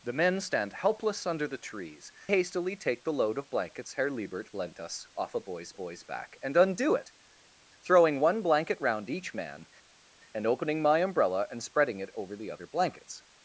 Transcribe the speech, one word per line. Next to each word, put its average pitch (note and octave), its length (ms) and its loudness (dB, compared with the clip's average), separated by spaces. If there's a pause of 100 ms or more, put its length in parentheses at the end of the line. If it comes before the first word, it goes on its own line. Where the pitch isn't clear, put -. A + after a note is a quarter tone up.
The A#2+ 100 -4
men F3+ 280 2
stand G#2+ 320 -2
helpless G#3+ 540 -2
under D#3 200 -2
the C3 120 -8
trees, E2 520 -12 (160)
hastily F#3 500 0
take B2+ 260 -2
the D#3 100 -2
load A#2 260 0
of C#3 100 -10
blankets G#2+ 460 -4
Herr C#3 160 0
Liebert G2+ 420 -6
lent F2+ 260 -6
us - 280 -12 (100)
off F#2+ 160 -4
a A2+ 80 -2
boy's F2 320 -10
boy's F2 320 -10
back - 400 -12
and C#3 140 0
undo F#3+ 380 4
it, - 180 -6 (680)
throwing E3 380 6
one F#3 240 4
blanket E3 380 2
round A2 280 0
each F3+ 240 -6
man, D#2+ 360 -8 (640)
and G#2+ 120 -2
opening D3+ 360 2
my D3+ 160 4
umbrella A#2 520 2
and A#2+ 140 -10
spreading B2 380 0
it G2 140 -8
over G2+ 200 -8
the G2+ 160 -8
other E2+ 160 -12
blankets. - 560 -4 (200)